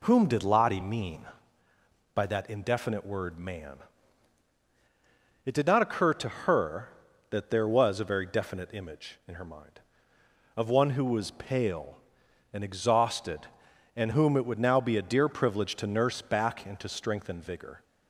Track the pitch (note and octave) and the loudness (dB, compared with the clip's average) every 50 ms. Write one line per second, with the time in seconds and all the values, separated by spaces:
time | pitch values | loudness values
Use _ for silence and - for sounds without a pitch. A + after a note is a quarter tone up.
0 | - - A#3+ B3 G#3+ D3+ A#2+ G#2+ F#2+ G2 G#2+ A2 A2+ A#2+ G2 F#2+ F#2 G2 A2+ A#2 | 6 6 6 6 6 4 2 0 4 4 6 6 6 4 2 -2 -4 -4 -4 -4
1 | G2+ F2 D#2 D2+ - - - _ _ _ _ _ _ _ _ _ _ _ _ _ | -4 -6 -8 -10 -16 -20 -20 _ _ _ _ _ _ _ _ _ _ _ _ _
2 | _ _ _ A2+ G2+ F#2 G#2 G2 F#2+ - G#2+ G2+ G2 A#2+ A#2+ A#2+ - A#2+ A2 G2+ | _ _ _ -4 -2 -2 -2 -4 -4 -6 -10 -8 -2 -2 -2 -2 -2 -4 -4 -4
3 | - G2 G2+ G2 F#2 F2 E2 E2 F2 F#2 F2+ E2 D2+ C#2+ C2+ C2 - _ _ _ | -6 -6 -6 -6 -6 -8 -8 -10 -10 -10 -10 -10 -12 -14 -16 -18 -20 _ _ _
4 | _ _ _ _ _ _ _ _ _ _ _ _ _ _ _ _ _ _ _ _ | _ _ _ _ _ _ _ _ _ _ _ _ _ _ _ _ _ _ _ _
5 | _ _ _ _ _ _ _ _ _ C3+ B2 D3 C#3+ D#3+ G3 A#3 G#3+ G#3 - - | _ _ _ _ _ _ _ _ _ -2 0 2 4 4 4 4 4 0 0 2
6 | F#3+ E3 D3+ - - - - - - - F3 A#2+ F2 D2+ D#2 F#2 A#2+ - - - | 2 2 2 2 -4 -8 -8 -4 2 2 4 4 2 0 -4 -8 -10 -12 -20 -20
7 | _ _ _ _ _ _ - G#2 - - A#2 A2+ A2 A2 A2 B2+ C3 G#2+ G2 G2+ | _ _ _ _ _ _ -4 -4 -2 0 0 0 2 4 4 6 4 4 2 -2
8 | G#2+ F#2+ G2+ F#2+ F#2+ F2+ - A2+ F#2+ - - F#2 F2+ - - G#2 F#2+ D#2+ D2+ _ | -4 -2 -2 -2 -2 -2 -2 -4 -4 -2 -10 -10 -10 -10 -10 -12 -12 -12 -14 _
9 | - - - _ _ - F2 E2+ F#2 E2 D#2 D2+ D2 C2+ _ - _ _ _ _ | -16 -20 -20 _ _ -16 -14 -14 -14 -14 -16 -18 -20 -20 _ -20 _ _ _ _
10 | _ _ _ _ _ _ _ _ _ _ _ A2+ A#2 A2 B2 C3+ C#3+ C#3+ B2+ C#3 | _ _ _ _ _ _ _ _ _ _ _ -4 -2 2 4 4 4 4 2 0
11 | C3+ B2+ A#2 A2 G2 - - - - - C3 B2+ A#2+ G#2 F2 D#2+ C#2 C#2 - - | 0 0 0 0 -2 -4 -10 -14 -8 -4 -2 0 0 0 -2 -4 -10 -14 -18 -20
12 | _ _ _ _ _ _ _ _ _ _ - G2+ G2+ F#2+ F#2+ F#2 - A#2+ A2+ A2+ | _ _ _ _ _ _ _ _ _ _ -8 -8 -8 -8 -8 -2 2 4 4 4
13 | A#2 A2+ - - - G2 D#2+ D2+ - - - _ _ _ _ _ _ _ _ A#2+ | 4 2 0 -8 -8 -8 -10 -10 -12 -20 -20 _ _ _ _ _ _ _ _ -4
14 | A#2 A2+ A2 D3 D#3 D3+ C#3+ C3+ A#2+ B2 A2+ G#2 A#2+ B2 C3 C3 A#2+ B2 A2+ G#2 | -2 0 2 4 4 4 4 2 0 0 -2 0 2 4 4 4 2 2 0 0
15 | F#2 E2 A#2 C3+ D3 D3 - - C3+ A#2+ G2 G#2 G2+ - - - - G#2 G2+ A2+ | 0 2 2 2 2 2 2 0 0 0 2 0 -4 -4 -4 -6 -6 -2 0 0
16 | A#2 B2+ - - - - A2 G#2 A2 A#2 - - - G2 G2 - - F#2+ - - | 0 0 -2 -6 -4 -2 0 0 0 0 -2 -4 -12 -14 -12 -10 -10 -10 -10 -6
17 | - A#2 G#2+ G2+ - - F2 E2+ E2 F#2 F2+ - - C2+ D2 - _ _ _ _ | -4 -4 -4 -4 -6 -8 -10 -10 -8 -10 -10 -10 -10 -16 -18 -18 _ _ _ _
18 | _ | _